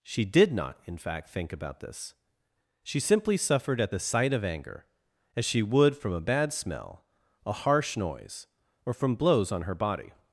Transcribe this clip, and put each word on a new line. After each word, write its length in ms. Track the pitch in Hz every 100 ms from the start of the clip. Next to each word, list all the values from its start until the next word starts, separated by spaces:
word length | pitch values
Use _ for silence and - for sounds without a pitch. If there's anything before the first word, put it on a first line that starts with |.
She 220 | - -
did 260 | 101 151 202
not 280 | 113 67 -
in 120 | - 85
fact 320 | 87 80 -
think 240 | 95 82
about 260 | 76 73 69
this: 360 | - - - _ _ _ _ _ _ _
she 160 | - 143
simply 380 | - 208 214 196
suffered 420 | - 143 - 120
at 120 | 104
the 100 | 92
sight 340 | - 117 135
of 120 | 131
anger 400 | 98 80 - 50 _ _ _ _ _
as 100 | -
she 180 | 117 120
would 340 | 104 131 147 139
from 160 | 104
a 80 | 87
bad 320 | 82 135 147
smell, 520 | - - 67 50 - _ _ _ _
a 80 | -
harsh 440 | - 143 147 - 113
noise, 500 | 90 65 50 - - _ _ _
or 80 | -
from 220 | 120 135
blows 360 | 117 160 135 95
on 120 | 95
her 120 | 92
body. 380 | 87 104 92 50 _ _